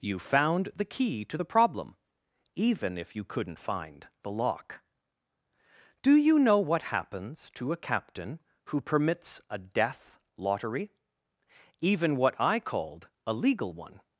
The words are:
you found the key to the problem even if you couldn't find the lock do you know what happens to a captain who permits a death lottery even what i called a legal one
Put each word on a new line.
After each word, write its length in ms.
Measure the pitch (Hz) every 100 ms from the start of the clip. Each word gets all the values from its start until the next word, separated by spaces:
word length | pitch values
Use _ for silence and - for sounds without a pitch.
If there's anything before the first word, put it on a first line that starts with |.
you 140 | 104 95
found 520 | - 139 151 175 190
the 80 | -
key 400 | 202 - 254 113
to 120 | 107
the 100 | 156
problem 520 | 175 226 226 113 69 - _ _ _ _ _
even 420 | - 233 196 98 90
if 200 | 85 104
you 80 |
couldn't 340 | 101 - 87 82
find 480 | - 95 82 73 - _
the 80 | 101
lock 520 | 104 120 82 - - _ _ _ _ _ _ _ _ _ _ _ _
do 140 | 269 294
you 220 | 294 311
know 200 | 254 208
what 360 | 151 160 -
happens 560 | 107 - 95 101 156 -
to 180 | - 123
a 60 | 165
captain 640 | - 113 - - 87 160 _ _ -
who 160 | 147
permits 580 | - 151 151 170 - - _
a 60 | 104
death 640 | 92 113 117 135 - _ _ -
lottery 540 | 95 98 113 123 208 _ _ _ _ _ _ - _ _
even 360 | 180 202 165 139
what 200 | 127 -
i 220 | 131 208
called 480 | - 104 78 80 - _ -
a 60 |
legal 400 | 110 240 233 101
one 300 | 82 78 98 _